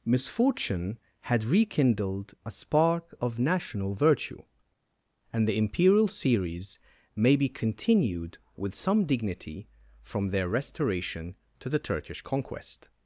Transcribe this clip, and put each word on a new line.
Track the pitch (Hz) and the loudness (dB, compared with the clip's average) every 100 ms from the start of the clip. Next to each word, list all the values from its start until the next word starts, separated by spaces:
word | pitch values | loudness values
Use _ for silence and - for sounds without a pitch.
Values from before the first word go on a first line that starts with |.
Misfortune | 117 127 - - 262 262 - 90 90 117 _ _ | 2 0 0 2 2 2 -4 -2 -4 -6 _ _
had | - 120 | -2 0
rekindled | 110 185 220 - 131 104 98 98 101 - | 2 2 2 2 2 2 -2 -4 -8 -12
a | 123 | -10
spark | - - 151 165 170 - - | -10 0 2 4 0 -6 -6
of | 123 113 | -4 0
national | 135 180 - 101 98 | 0 0 -2 -4 -4
virtue; | 101 151 143 - - - _ _ _ _ _ _ _ _ | 2 2 2 -2 -12 -18 _ _ _ _ _ _ _ _
and | 117 107 | 0 2
the | |
Imperial | 107 107 - 185 202 214 | 2 0 4 4 6 2
series | - 135 110 87 85 98 - _ _ _ | 0 2 2 2 -4 -8 -10 _ _ _
may | - 120 | 0 4
be | 135 139 | 4 0
continued | - 113 - - 226 127 85 85 - _ | -2 -4 -2 2 2 2 -2 -6 -12 _
with | - 98 | -6 -6
some | - - 214 | -2 0 0
dignity | 160 127 110 87 - 78 - _ - - | 2 0 -2 -4 -8 -10 -12 _ -20 -20
from | - 107 98 | -6 -4 0
their | 95 90 | 0 0
restoration | 113 - - 135 92 - 82 82 - _ _ | -2 -4 -2 -2 0 -4 -8 -10 -12 _ _
to | 131 | -4
the | 147 | -4
Turkish | - 80 - - | -2 -4 -4 -12
conquest. | - 139 - - - - - _ | -4 -4 -4 -10 -8 -12 -14 _